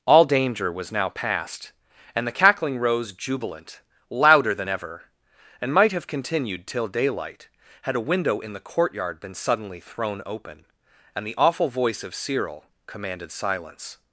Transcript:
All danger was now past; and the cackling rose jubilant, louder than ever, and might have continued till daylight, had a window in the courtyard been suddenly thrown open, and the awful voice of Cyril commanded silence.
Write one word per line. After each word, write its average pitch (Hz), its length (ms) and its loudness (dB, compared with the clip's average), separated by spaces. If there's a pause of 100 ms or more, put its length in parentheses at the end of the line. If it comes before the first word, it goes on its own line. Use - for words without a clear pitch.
All 156 200 10
danger 131 460 0
was 87 200 -6
now 101 180 0
past; - 600 -6 (420)
and 120 140 -2
the 120 40 -4
cackling 170 460 4
rose 117 360 0
jubilant, 107 680 -8 (280)
louder 135 440 6
than 95 160 -4
ever, 87 360 -6 (580)
and 131 120 -4
might 208 180 6
have 180 160 -6
continued 127 580 -4
till 120 220 -4
daylight, 98 640 -4 (340)
had 131 120 -4
a 120 60 2
window 139 380 0
in 107 140 -10
the 101 60 -10
courtyard 92 600 -2
been 95 160 -12
suddenly 107 440 -4
thrown 104 460 -6
open, 87 400 -12 (500)
and 107 100 -4
the 110 120 -8
awful 160 320 2
voice 120 340 -2
of 95 120 -10
Cyril 92 500 -6 (220)
commanded 92 440 -10
silence. 87 680 -6 (140)